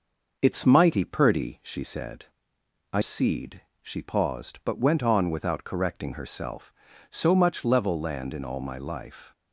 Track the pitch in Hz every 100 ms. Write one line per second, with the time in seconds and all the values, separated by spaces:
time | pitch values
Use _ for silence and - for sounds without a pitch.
0 | _ _ _ _ 131 - 131 139 175 104
1 | 85 - 135 82 60 62 - - - -
2 | 58 58 - _ _ _ _ _ _ 101
3 | - - 123 73 67 - _ _ - -
4 | - 104 82 62 - - - 107 131 160
5 | 120 107 90 80 92 80 - 90 90 -
6 | 73 67 67 - 62 53 - _ _ -
7 | _ - 160 185 175 - 120 123 101 82
8 | 80 69 65 73 65 65 67 65 69 78
9 | 55 - - _ _